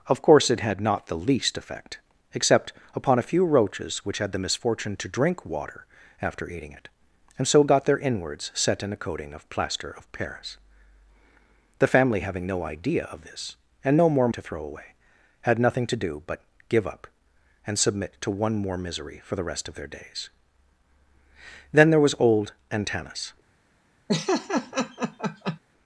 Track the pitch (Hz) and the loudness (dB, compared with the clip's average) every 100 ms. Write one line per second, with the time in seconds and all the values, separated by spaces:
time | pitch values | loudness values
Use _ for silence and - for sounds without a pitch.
0 | - 135 - 147 - 113 107 98 107 101 | 0 2 8 8 8 0 0 0 0 0
1 | - 82 87 127 - - - - - - | -4 -4 0 0 -2 -6 -10 -14 -12 -18
2 | _ _ _ 123 - 120 - - - - | _ _ _ -4 4 4 2 -20 -12 -4
3 | - 123 - 170 180 143 101 - 85 - | 2 2 2 0 4 4 4 -2 -10 -8
4 | 101 - 101 95 92 - 120 110 107 101 | -8 -4 -4 -4 -4 -2 -2 -2 -6 -8
5 | 95 113 156 180 92 76 69 - - - | -6 0 0 -2 -6 -8 -8 -14 -20 -20
6 | - _ 92 - 85 87 73 73 - _ | -20 _ -8 -6 -10 -10 -14 -18 -20 _
7 | _ _ _ - 135 151 143 139 - 143 | _ _ _ -6 2 4 6 4 4 0
8 | 139 110 80 73 - - - 101 101 101 | -2 -4 -6 -10 -10 -2 -2 -2 -6 -8
9 | 98 78 73 73 _ - 80 - 71 - | -8 -8 -10 -16 _ -6 -6 -6 -10 -14
10 | - - 78 - - - _ _ _ _ | -18 -10 -10 -10 -16 -18 _ _ _ _
11 | _ _ _ _ _ _ _ _ 135 135 | _ _ _ _ _ _ _ _ 4 6
12 | 131 104 92 92 90 92 80 76 107 156 | 4 2 -4 -6 -4 -4 -6 -6 -4 -4
13 | - 82 - - - - _ _ 135 151 | -6 -14 -16 -14 -14 -16 _ _ 2 4
14 | 170 143 123 - - 82 76 73 - _ | 4 4 2 0 -8 -10 -10 -12 -18 _
15 | _ _ _ _ - 117 120 127 120 117 | _ _ _ _ 0 2 2 2 -4 -4
16 | 95 73 - 76 _ _ _ 117 87 - | -4 -6 -10 -12 _ _ _ 0 0 -12
17 | - _ _ _ _ _ - 107 117 101 | -20 _ _ _ _ _ -6 -2 0 0
18 | 92 _ - 98 110 110 98 90 90 80 | -6 _ -6 -2 -2 -2 -2 -4 -6 -8
19 | 73 76 - 95 82 78 - - 71 - | -12 -16 -8 -6 -6 -8 -10 -12 -14 -14
20 | - - - _ _ _ _ _ _ _ | -14 -14 -14 _ _ _ _ _ _ _
21 | _ _ _ - - - - 143 156 156 | _ _ _ -20 -20 -20 2 6 8 8
22 | 143 - 123 107 104 - _ 107 101 90 | 4 4 4 4 0 -10 _ -4 -4 -6
23 | 76 - - _ _ _ _ _ _ _ | -8 -12 -14 _ _ _ _ _ _ _
24 | _ 160 - 349 - 330 - 262 247 - | _ -4 0 -2 0 -4 -2 -6 -6 -6
25 | - - 208 - 202 160 _ _ | -8 -6 -8 -6 -10 -10 _ _